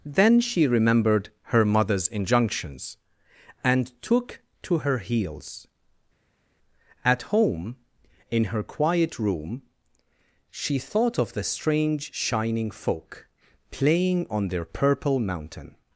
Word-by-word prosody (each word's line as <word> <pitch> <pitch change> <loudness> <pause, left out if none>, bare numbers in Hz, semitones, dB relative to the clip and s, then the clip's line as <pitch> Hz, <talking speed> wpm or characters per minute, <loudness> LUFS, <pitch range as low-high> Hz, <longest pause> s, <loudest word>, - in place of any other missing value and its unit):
Then 205 +11 +6
she 240 -10 +2
remembered 115 -4 +3
her 115 -3 +4
mother's 105 -3 +2
injunctions, 100 - -1 0.7
and 125 0 +2
took 245 +1 -1 0.2
to 170 -3 0
her 140 -3 0
heels. 100 -8 -5 1.4
At 125 0 +3
home 125 - 0 0.5
in 115 -1 +2
her 105 +1 -3
quiet 165 +3 0
room, 105 - -3 0.9
she 140 -2 -2
thought 220 - -1
of - - -1
the - - -3
strange 155 -1 -1
shining 115 -1 -1
folk - - -6 0.4
playing 175 +5 +2
on 105 -3 -1
their 85 -2 -4
purple 140 - +1
mountain. 90 -8 -7
120 Hz, 110 wpm, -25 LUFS, 105-155 Hz, 1.4 s, Then